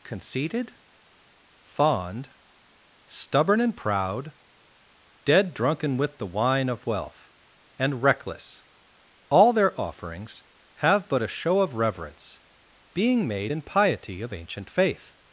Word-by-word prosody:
Conceited, 195 - -5 0.9
fond, 135 -3 -1 0.8
Stubborn 195 +10 +2
and 235 -3 +1
proud, 105 +8 -3 0.9
dead 185 +5 +5
drunken 145 +2 -1
with 145 +1 -2
the 105 - -7
wine 130 +8 +1
Of 120 -3 -6
wealth, - - -6 0.5
and 135 -1 -1
reckless, 140 -1 -1 0.7
all 210 +6 +8
their 200 -4 +2
offerings 90 +6 -9 0.3
Have 200 -1 +3
but 130 -3 0
a 110 - -1
show 180 - 0
of 190 -11 0
reverence, 105 -10 -5 0.5
being 230 +5 +2
made 105 +3 -3
In 155 +1 -4
piety 175 - 0
of 115 -1 -8
ancient 95 +2 -10
faith. 185 +1 -1
135 Hz, 115 wpm, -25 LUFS, -, 0.9 s, all